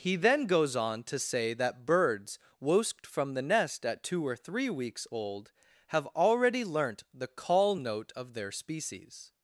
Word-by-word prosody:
He 185 Hz, 0 st, +1 dB
then 250 Hz, -, +5 dB
goes 155 Hz, -8 st, +3 dB
on 110 Hz, -1 st, -2 dB
to 135 Hz, +4 st, -5 dB
say 115 Hz, -2 st, 0 dB
that 125 Hz, 0 st, -2 dB
birds 120 Hz, -, +2 dB, 0.2 s
wosked 180 Hz, -, +2 dB
from 140 Hz, -3 st, -3 dB
the 130 Hz, -, -2 dB
nest 200 Hz, -1 st, +2 dB
at 115 Hz, -, -3 dB
two 175 Hz, -4 st, -2 dB
or 125 Hz, -3 st, -2 dB
three 240 Hz, -, -3 dB
weeks 125 Hz, -, -5 dB
old 105 Hz, -2 st, -7 dB, 0.4 s
have 155 Hz, -2 st, 0 dB
already 245 Hz, +7 st, +4 dB
learnt 150 Hz, -, -2 dB
the 130 Hz, 0 st, -8 dB
call 190 Hz, +10 st, +3 dB
note 110 Hz, -, -6 dB
of 125 Hz, -1 st, -10 dB
their 105 Hz, -4 st, -7 dB
species. 155 Hz, +8 st, -9 dB
145 Hz, 170 wpm, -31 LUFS, 120-185 Hz, 0.4 s, then